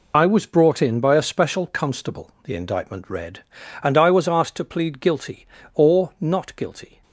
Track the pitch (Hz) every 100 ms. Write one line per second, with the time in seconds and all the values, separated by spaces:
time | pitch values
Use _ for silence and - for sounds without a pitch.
0 | _ 151 175 214 - 170 160 139 139 117
1 | 135 151 - - 160 - 175 - 147 131
2 | - - - _ - 87 90 95 - 98
3 | - 92 85 95 _ - - - 139 139
4 | 170 185 170 165 156 - 165 170 165 139
5 | 180 147 - - _ - - - 151 180
6 | 180 _ 160 180 - - 101 - - _
7 | _